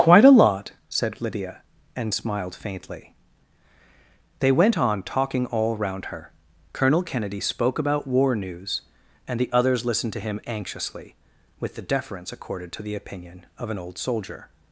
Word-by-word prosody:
"Quite 175 Hz, +8 st, +10 dB
a 275 Hz, -, +13 dB
lot," 100 Hz, -, +7 dB, 0.2 s
said -, -, -1 dB
Lydia, -, -, -5 dB, 0.3 s
and 110 Hz, -4 st, -1 dB
smiled 105 Hz, -4 st, -2 dB
faintly. 95 Hz, -4 st, -10 dB, 1.3 s
They 135 Hz, -, +3 dB
went 175 Hz, -, +5 dB
on 105 Hz, -, +1 dB
talking 130 Hz, +2 st, -1 dB
all 115 Hz, -1 st, 0 dB
round 95 Hz, -3 st, -4 dB
her. -, -, -10 dB, 0.4 s
Colonel 145 Hz, +7 st, +3 dB
Kennedy 105 Hz, -, -4 dB
spoke 125 Hz, +1 st, 0 dB
about 145 Hz, -1 st, 0 dB
war 130 Hz, 0 st, +3 dB
news, 95 Hz, -3 st, -4 dB, 0.4 s
and 125 Hz, 0 st, -3 dB
the 125 Hz, -, 0 dB
others 125 Hz, -1 st, +3 dB
listened 115 Hz, -1 st, 0 dB
to -, -, -6 dB
him 105 Hz, -1 st, -5 dB
anxiously, 105 Hz, -5 st, -6 dB, 0.4 s
with -, -, -5 dB
the -, -, -9 dB
deference -, -, -4 dB
accorded 90 Hz, -2 st, -9 dB
to 105 Hz, -, -8 dB
the 105 Hz, 0 st, -6 dB
opinion 90 Hz, -3 st, -11 dB
of 120 Hz, -3 st, -6 dB
an 100 Hz, -, -4 dB
old 90 Hz, -1 st, -11 dB
soldier. 110 Hz, +2 st, -4 dB
110 Hz, 160 wpm, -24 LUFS, 100-130 Hz, 1.3 s, a